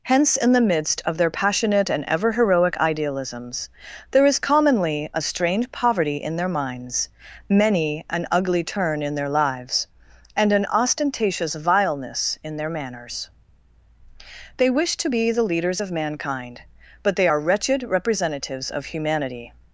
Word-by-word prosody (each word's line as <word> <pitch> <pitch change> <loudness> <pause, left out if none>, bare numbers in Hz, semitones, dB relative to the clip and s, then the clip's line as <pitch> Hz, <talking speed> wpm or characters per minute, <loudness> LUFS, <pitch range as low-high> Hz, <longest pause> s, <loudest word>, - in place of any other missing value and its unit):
Hence, 265 +3 +5
in 245 -2 +3
the 250 -2 +5
midst 160 -6 +1
of 160 +1 -2
their 170 -1 +4
passionate 200 +2 +2
and 145 - -1
ever 205 +9 +1
heroic 185 -6 +3
idealisms, 135 -6 -3 0.4
there 270 +1 +6
is 280 -1 +5
commonly 220 - +2
a 160 - -2
strange 180 - -1
poverty 170 -12 +1
in 155 +3 -5
their 180 +1 -1
minds, 125 -5 -3 0.4
many 185 -7 +2
an 170 0 -2
ugly 180 -1 +1
turn 160 -4 -2
in 145 0 -3
their 145 -1 -3
lives, 135 -4 0 0.5
and 210 -1 +3
an 200 -1 +3
ostentatious 225 - +1
vileness 155 -5 0
in 155 0 -8
their 155 0 -4
manners. 125 -7 -8 1.3
They 255 0 +4
wish 315 +6 +1
to 330 - -1
be 230 -4 +1
the 235 0 +2
leaders 180 -1 -1
of 205 -2 -4
mankind, 145 -6 -5 0.4
but 200 -2 +1
they 185 -1 +4
are 150 -4 +4
wretched 205 - +1
representatives 170 - -2
of 140 -1 -6
humanity. 150 -7 -4
170 Hz, 150 wpm, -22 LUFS, 150-210 Hz, 1.3 s, there